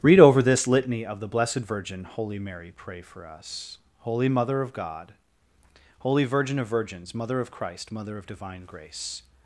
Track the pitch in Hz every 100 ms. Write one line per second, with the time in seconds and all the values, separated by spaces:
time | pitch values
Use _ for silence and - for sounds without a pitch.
0 | 143 190 147 135 123 127 123 131 127 117
1 | 107 104 104 117 117 135 107 104 90 92
2 | 92 - 107 101 101 87 85 - - 90
3 | 87 95 82 80 - - - - _ _
4 | 117 117 131 131 120 135 127 110 87 80
5 | 87 - _ _ _ _ _ _ _ _
6 | 127 139 131 139 135 139 110 113 101 92
7 | 90 117 117 127 117 - 92 87 - 110
8 | 104 104 92 101 95 92 90 87 78 -
9 | - - _ _